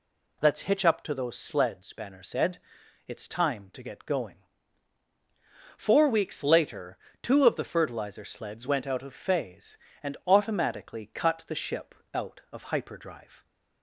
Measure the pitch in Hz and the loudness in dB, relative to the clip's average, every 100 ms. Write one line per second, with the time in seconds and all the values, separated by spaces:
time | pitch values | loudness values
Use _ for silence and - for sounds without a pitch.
0 | _ _ _ _ 151 - - 190 175 160 | _ _ _ _ 2 2 -2 2 2 2
1 | - 131 123 - - 147 123 92 - - | -4 -4 -4 -2 -2 2 0 0 -12 -10
2 | 101 95 - 123 175 180 _ - - _ | -10 -10 -6 0 0 -2 _ -20 -20 _
3 | - 120 - - 165 113 98 - 113 104 | -10 -6 -4 0 0 0 -10 -12 -10 -12
4 | - 139 110 87 _ _ _ _ _ _ | -4 -2 -4 -12 _ _ _ _ _ _
5 | _ _ _ _ _ - - - - 262 | _ _ _ _ _ -20 -20 -6 4 6
6 | 302 220 190 - 143 165 151 104 90 - | 6 4 0 0 6 4 4 -6 -12 -16
7 | - _ - 285 269 165 - 170 147 117 | -20 _ 2 6 6 4 -2 0 0 0
8 | 104 101 98 - 107 110 123 139 139 131 | -6 -8 -6 -6 -6 -6 -2 -2 0 -4
9 | 135 - - 180 101 92 - - - - | -4 -8 -2 0 -2 -8 -8 -8 -18 -10
10 | 143 143 - 196 208 202 135 107 - 113 | -8 -6 4 4 4 0 0 -2 -8 -10
11 | 104 - 165 - - 156 - 113 - - | -10 0 0 0 -6 -4 -2 -4 -6 -20
12 | _ 127 101 - _ 117 - 147 - 104 | _ -6 -6 -12 _ -14 -4 -4 -4 -14
13 | 95 82 - - _ _ _ _ | -12 -14 -18 -20 _ _ _ _